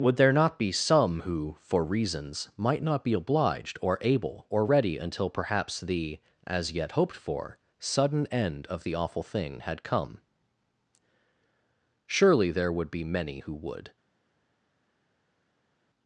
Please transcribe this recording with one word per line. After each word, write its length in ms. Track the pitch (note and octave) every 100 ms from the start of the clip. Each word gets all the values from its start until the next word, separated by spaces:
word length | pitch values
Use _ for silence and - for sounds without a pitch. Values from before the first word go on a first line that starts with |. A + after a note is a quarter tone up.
Would 140 | B2
there 180 | B2+ C3+
not 240 | C#3+ D#3+ -
be 140 | G#2+
some 500 | F2+ - D#3+ G#2 E2
who, 360 | F#2 E2+ D2+ E2
for 260 | - F#2
reasons, 640 | D#2+ G#2+ G#2+ D#2+ D2 D2 - -
might 240 | A2 D3
not 220 | D#3+ C#3+
be 100 | A#2+
obliged 640 | G#2 E2 D#3 B2 C#2+ - -
or 160 | F#2 F#2
able 460 | A2+ C3+ C#2+ G2+ -
or 160 | G#2+
ready 340 | G#2+ C#3+ G#2+ C#2+
until 320 | F2 - F#2+
perhaps 520 | - F2+ G#2 - -
the, 380 | F2 F2 D#2+ D2+ _ _ -
as 240 | F2+ D#2+
yet 220 | E2 D2+
hoped 240 | - F3 -
for, 420 | - D2 - - _ _
sudden 440 | - - C#3+ D3+ C#3+
end 380 | B2 G2 C#2+ C#2+
of 180 | E2+
the 100 | F#2
awful 280 | E2 E2+ -
thing 360 | - G#2+ D#2 B1+
had 240 | E2 E2
come? 380 | - A#2 C#2+ - _ _ _ _ _ _ _ _ _ _ _ _ _ _ _ _ _ _ _
Surely 420 | - G3 D3 F2+
there 220 | F2 F2
would 200 | E2+ D#2+
be 120 | E2+
many 380 | D#2+ F2 D#2 C#2
who 120 | -
would 360 | D2+ D#2 G1+ - _ _ _ _ _ _ _ _ _ _ _ _ _ _ _ _ _ _ _ _ _